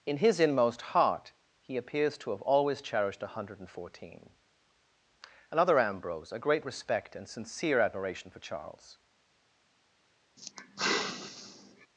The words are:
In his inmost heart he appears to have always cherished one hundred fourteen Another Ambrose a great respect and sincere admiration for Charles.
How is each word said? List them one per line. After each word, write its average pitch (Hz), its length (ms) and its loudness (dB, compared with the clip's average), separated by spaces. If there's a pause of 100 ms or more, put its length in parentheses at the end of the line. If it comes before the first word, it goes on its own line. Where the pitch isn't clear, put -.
In 143 100 0
his 185 220 4
inmost 131 420 4
heart 117 500 2 (300)
he 131 160 -6
appears 147 400 0
to - 140 -6
have 98 100 -4
always 143 400 2
cherished 101 400 -2
one 101 120 -8
hundred 101 380 -10
fourteen - 600 -16 (1200)
Another 165 260 6
Ambrose 92 540 0
a 117 80 -6
great 147 240 0
respect - 520 -4
and 95 120 -12
sincere 127 520 -2
admiration 95 500 -2
for - 100 -18
Charles. - 600 -12 (3000)